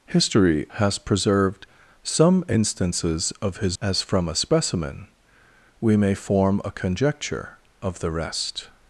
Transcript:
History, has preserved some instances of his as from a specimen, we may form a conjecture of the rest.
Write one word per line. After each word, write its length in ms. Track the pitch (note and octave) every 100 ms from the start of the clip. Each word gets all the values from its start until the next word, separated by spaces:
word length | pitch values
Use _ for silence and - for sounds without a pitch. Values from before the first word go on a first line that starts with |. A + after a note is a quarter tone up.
History, 640 | _ F3 - A#2+ F2+ D2+ -
has 240 | - G2+ -
preserved 680 | - G2 G#2+ G2 F#2+ G2 - _ - _
some 400 | - - D#3+ F#3 -
instances 800 | A2 G#2 - F2+ - E2+ D#2+ - -
of 160 | G2+ F2
his 200 | F#2+ F2
as 220 | G2+ F#2
from 260 | - - A#2+
a 80 | D2+
specimen, 720 | - D#3+ - F#2+ D2 D#2+ G2 _ _ _ _ _ _ _
we 160 | A#2 G#2+
may 180 | G2+
form 460 | G2 - G2 F#2+ G2
a 80 | G2+
conjecture 840 | - F#2+ F#2 C#3 D3 - A1+ - - _ _
of 180 | G2 F2
the 120 | E2+
rest. 580 | E2 D#2+ - - - - _